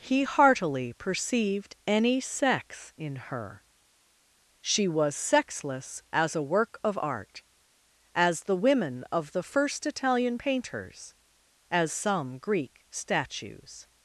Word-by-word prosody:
He 265 Hz, +1 st, +2 dB
heartily 210 Hz, -, +4 dB
perceived 200 Hz, -, -1 dB
any 235 Hz, +5 st, +3 dB
sex 260 Hz, -1 st, -1 dB
in 150 Hz, -4 st, -8 dB
her; 120 Hz, -, -10 dB, 1.0 s
she 205 Hz, -3 st, +3 dB
was 155 Hz, -3 st, +1 dB
sexless 145 Hz, -, 0 dB
as 160 Hz, +1 st, +2 dB
a 145 Hz, -3 st, -2 dB
work 215 Hz, +7 st, +1 dB
of 210 Hz, -3 st, 0 dB
art, 145 Hz, -5 st, -6 dB, 0.7 s
as 175 Hz, -2 st, +3 dB
the 195 Hz, -, 0 dB
women 180 Hz, -, +2 dB
of 165 Hz, -3 st, -2 dB
the 180 Hz, -, -2 dB
first 285 Hz, -, -1 dB
Italian 250 Hz, -3 st, +1 dB
painters, 260 Hz, 0 st, -5 dB, 0.6 s
as 170 Hz, -3 st, +2 dB
some 170 Hz, -11 st, -1 dB
Greek 155 Hz, -, -3 dB
statues. -, -, -5 dB
195 Hz, 115 wpm, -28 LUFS, 155-250 Hz, 1.0 s, heartily